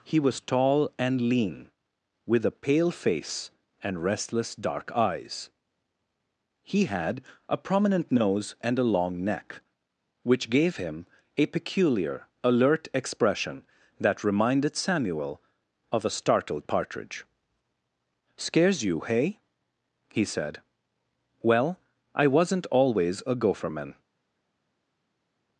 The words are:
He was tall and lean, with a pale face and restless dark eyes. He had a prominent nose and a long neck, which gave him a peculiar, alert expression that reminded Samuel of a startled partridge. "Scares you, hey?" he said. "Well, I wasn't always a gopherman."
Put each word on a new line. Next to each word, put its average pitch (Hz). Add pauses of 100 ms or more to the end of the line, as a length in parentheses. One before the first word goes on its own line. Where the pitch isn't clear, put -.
He -
was 139
tall 139
and 127
lean, 117 (560)
with 110
a 98
pale 165
face - (320)
and 92
restless 107
dark 80
eyes. 85 (1120)
He 196
had 98 (280)
a -
prominent 196
nose 104
and 120
a 123
long 90
neck, - (640)
which 123
gave 156
him 82 (320)
a 147
peculiar, 120 (160)
alert 127
expression - (360)
that 101
reminded 120
Samuel 85 (500)
of 110
a 104
startled -
partridge. - (1120)
"Scares 170
you, 85
hey?" 131 (720)
he 107
said. 78 (800)
"Well, 120 (360)
I 143
wasn't 175
always 104
a 127
gopherman." 82 (1600)